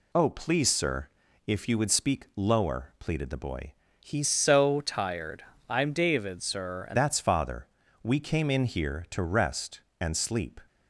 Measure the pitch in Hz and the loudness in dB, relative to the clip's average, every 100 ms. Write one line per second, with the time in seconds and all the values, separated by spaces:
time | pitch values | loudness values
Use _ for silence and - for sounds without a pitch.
0 | _ 170 147 - - 170 123 - 71 65 | _ 2 2 0 0 2 2 2 0 -2
1 | 69 _ _ _ - 104 - 113 107 - | -8 _ _ _ -2 -2 0 0 2 2
2 | 139 135 - - 101 113 87 65 67 _ | 0 -2 -6 -2 2 4 2 -2 -8 _
3 | - 78 67 69 71 65 69 _ _ _ | -4 -4 -4 -6 -8 -8 -10 _ _ _
4 | - 147 147 - - 143 143 143 143 - | -8 -4 -2 0 6 6 6 2 -2 -4
5 | 98 87 80 - - - - 117 147 147 | -2 -4 -8 -12 -18 -20 -4 -2 0 0
6 | 170 139 101 90 - 101 92 90 - 113 | 2 0 -2 -8 -6 -6 -6 -8 -2 0
7 | 143 - - 85 64 60 - _ _ _ | 0 0 2 2 0 -6 -12 _ _ _
8 | 110 147 - 156 151 135 127 - 73 76 | 0 0 2 0 2 2 2 0 -2 -4
9 | 87 - 85 104 82 - - - _ _ | -6 -4 0 2 2 -2 -10 -14 _ _
10 | 82 80 - 113 - - - _ | -2 -2 -2 -2 -4 -10 -20 _